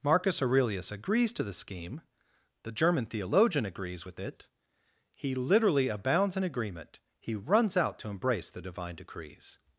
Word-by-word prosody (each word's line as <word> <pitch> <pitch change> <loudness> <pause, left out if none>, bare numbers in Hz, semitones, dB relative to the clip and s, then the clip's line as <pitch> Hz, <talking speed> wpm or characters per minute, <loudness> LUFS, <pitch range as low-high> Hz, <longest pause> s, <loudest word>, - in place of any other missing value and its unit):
Marcus 175 +4 +3
Aurelius 120 -8 +2
agrees 215 - +1
to - - -1
the 100 - -6
scheme, 90 -3 -6 0.6
the 115 - -8
German 155 0 +2
theologian 130 - +2
agrees 90 -1 -8
with 90 - -13
it. - - -9 0.7
He 135 -2 -4
literally 140 - +4
abounds 150 - +1
in 190 - -1
agreement, 110 - -5 0.2
he 115 - -5
runs 195 - +2
out 175 - +2
to 110 - -8
embrace 105 -1 -2
the 90 - -11
divine 90 -1 -8
decrees. - - -12
125 Hz, 155 wpm, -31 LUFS, -, 0.7 s, literally